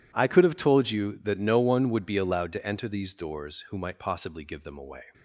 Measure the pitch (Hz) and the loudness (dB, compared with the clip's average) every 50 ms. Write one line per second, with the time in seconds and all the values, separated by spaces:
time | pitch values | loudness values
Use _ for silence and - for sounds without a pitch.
0 | _ _ - 107 127 131 - 180 180 175 160 - - 147 139 139 127 - 107 107 | _ _ 0 0 0 6 8 6 6 6 2 2 4 6 6 6 4 2 0 -2
1 | 101 101 104 - - 104 101 92 101 107 113 120 123 123 127 127 135 123 113 110 | -2 -2 -6 -6 -4 -4 -2 0 2 4 4 4 4 4 2 2 2 2 0 -2
2 | 92 98 101 98 95 90 90 87 87 85 85 101 - 101 104 101 - 110 101 101 | -2 -2 -2 0 0 0 0 -2 -2 -4 -6 -6 -4 -4 -4 -4 -6 -6 -6 -6
3 | 98 90 - - 85 78 78 76 73 73 76 - - - 104 98 90 90 90 _ | -6 -6 -8 -8 -8 -8 -8 -8 -10 -10 -12 -12 -10 -10 -8 -8 -8 -8 -10 _
4 | - 98 90 - - 92 78 82 76 78 82 73 71 80 71 71 69 67 67 65 | -6 -6 -6 -4 -6 -10 -10 -12 -12 -12 -14 -12 _ -14 -14 -14 -14 -14 -16 -16
5 | - - _ _ | -18 -20 _ _